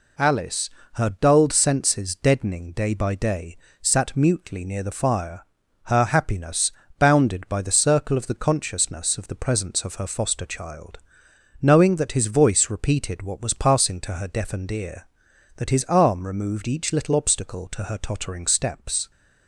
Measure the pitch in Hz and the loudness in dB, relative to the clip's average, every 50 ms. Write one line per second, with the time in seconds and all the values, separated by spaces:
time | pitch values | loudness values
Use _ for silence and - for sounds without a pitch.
0 | _ _ _ - 139 147 147 107 87 87 - - - - - - - _ - - | _ _ _ 2 2 4 4 2 -2 -4 -6 -6 -6 -8 -10 -20 -20 _ -4 -2
1 | 117 107 95 _ - 143 143 151 156 147 - - - 143 139 135 - - - - | -2 -2 0 _ 4 6 8 8 6 6 4 2 2 2 0 0 0 -2 -2 -2
2 | 98 92 90 _ - 139 139 127 - 101 90 85 87 85 85 - 107 107 107 101 | -6 -8 -8 _ 2 2 2 2 0 -6 -6 -6 -10 -8 -4 -2 -2 -2 0 0
3 | 104 98 98 95 - 110 98 87 85 85 82 - - _ _ _ - - - 131 | -2 -2 -2 0 -2 -2 -2 -2 -6 -12 -16 -20 -20 _ _ _ -2 2 2 2
4 | 127 - - 139 143 165 180 - _ - - 92 90 92 98 101 95 101 - - | 2 0 0 2 2 2 2 0 _ -12 -10 -10 -8 -6 -6 -6 -6 -6 -4 -2
5 | - 131 120 98 85 85 82 - - _ _ _ _ _ _ _ _ - 120 120 | 0 0 0 0 -2 -6 -12 -16 -20 _ _ _ _ _ _ _ _ 2 4 4
6 | 120 - 147 160 - - 101 90 82 80 - - - - - _ _ _ - _ | 4 4 2 0 2 0 -6 -6 -6 -8 -4 -4 -4 -4 -6 _ _ _ 0 _
7 | 139 143 147 147 139 113 95 90 90 _ 104 101 95 98 95 - - 151 151 151 | 4 6 6 6 4 2 0 -4 -6 _ -4 -4 -2 0 0 2 4 4 2 2
8 | - - 139 131 120 - 127 _ - 147 156 151 - - - - - - - 82 | 2 0 -2 -2 -2 -4 -6 _ 0 0 0 0 -2 -6 -4 -4 -4 -4 -6 -6
9 | 80 - - - 92 - - - - - 127 113 98 87 - - - 95 - - | -4 -4 -4 -4 -6 -12 -10 -4 -2 0 0 0 -2 -4 -6 -6 -6 -6 -8 -8
10 | 98 - - - 110 - - - 90 - - - 90 82 76 76 - - - - | -8 -6 -4 -4 -2 -2 -4 -6 -6 -10 -10 -12 -10 -12 -14 -14 -16 -18 -20 -20
11 | _ _ _ _ _ _ _ _ _ _ _ - 139 139 147 160 180 190 185 151 | _ _ _ _ _ _ _ _ _ _ _ 0 6 6 8 8 8 6 4 0
12 | 147 - - 135 113 107 104 143 151 117 90 - - - 110 - - 143 143 139 | -2 -2 0 -2 -2 0 4 4 4 6 4 2 0 -2 -4 -4 0 0 0 0
13 | - - 90 - 98 95 95 - 120 117 - - - 135 139 127 - - 95 87 | -2 -6 -8 -8 -8 -10 -10 -8 -6 -6 -6 0 2 2 4 4 2 -2 -2 -8
14 | - - 95 82 98 90 - 113 95 - - 95 92 95 107 107 98 85 - - | -8 -8 -8 -8 -8 -6 -6 -6 -6 -4 -6 -8 -6 -6 -6 -6 -8 -8 -12 -14
15 | - _ _ _ _ _ _ _ _ _ - - 160 - 131 131 - - 170 180 | -18 _ _ _ _ _ _ _ _ _ -10 -8 -2 0 0 0 0 2 4 4
16 | 175 127 95 90 90 95 95 101 104 101 104 107 101 117 135 160 - - - 151 | 6 4 2 0 -6 -6 -4 -4 -4 -4 -4 -4 -4 -4 -4 -4 -4 -2 -2 -2
17 | - - 147 151 - - - - 95 - - 92 87 - - - 104 - 110 98 | 0 0 0 0 2 0 -2 -2 -4 -10 -10 -12 -12 -10 -8 -8 -6 -6 -6 -6
18 | - - 107 - - - 92 87 87 - - - 131 123 - _ _ - - - | -4 -6 -6 -6 -6 -8 -8 -6 -2 -2 -2 0 0 -4 -6 _ _ -8 -6 -6
19 | - _ _ _ _ _ _ _ _ | -6 _ _ _ _ _ _ _ _